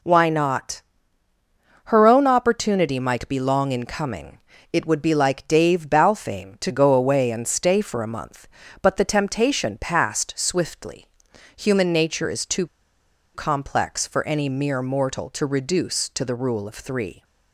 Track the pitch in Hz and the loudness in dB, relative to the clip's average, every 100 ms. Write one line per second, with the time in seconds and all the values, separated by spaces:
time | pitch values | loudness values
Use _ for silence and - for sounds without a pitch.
0 | 165 170 165 156 143 127 - - _ _ | 4 4 4 2 0 -2 -6 -14 _ _
1 | _ _ _ _ _ _ _ _ - 226 | _ _ _ _ _ _ _ _ 2 6
2 | 220 254 277 247 240 226 - 196 160 131 | 8 6 6 2 2 0 0 0 0 0
3 | 127 123 - 135 131 135 139 123 120 - | -2 -4 -4 -4 0 0 0 -4 -6 -8
4 | 147 92 69 - _ - _ 170 160 156 | -6 -8 -12 -20 _ -20 _ -4 0 0
5 | 160 151 135 139 - 156 170 175 147 151 | 2 2 2 0 2 4 4 0 2 4
6 | 180 214 - 98 95 101 - 127 139 127 | 4 2 -6 -10 -12 -8 -6 2 4 6
7 | 127 139 123 113 117 - 180 196 208 120 | 4 2 0 -2 -4 -2 0 0 -2 -6
8 | 110 113 65 - - - - - 190 - | -6 -8 -12 -18 -20 -20 -20 0 0 2
9 | 196 208 202 - 247 277 110 95 - 170 | 0 0 -2 0 0 0 -4 -6 -2 0
10 | 110 107 - - - 180 160 - - - | 0 -2 -6 -4 -2 -2 -4 -8 -16 -16
11 | _ _ _ - - - 214 196 180 165 | _ _ _ -20 -20 -6 0 2 2 2
12 | 160 - 104 95 - - 170 _ _ _ | 0 -2 -4 -4 -4 -4 -4 _ _ _
13 | _ _ _ - - 143 135 120 87 - | _ _ _ -8 -2 -2 0 -2 -2 -4
14 | - 135 - 151 143 131 143 131 127 135 | -4 -4 -2 -2 -2 -2 -2 -2 -2 -2
15 | 131 - - - 147 139 131 180 117 - | -2 -4 -10 -6 -2 -2 0 -2 -2 -4
16 | - - 127 120 131 113 101 - - 131 | -6 -6 -4 -2 -2 -2 -6 -12 -8 -6
17 | 95 - _ _ _ | -6 -10 _ _ _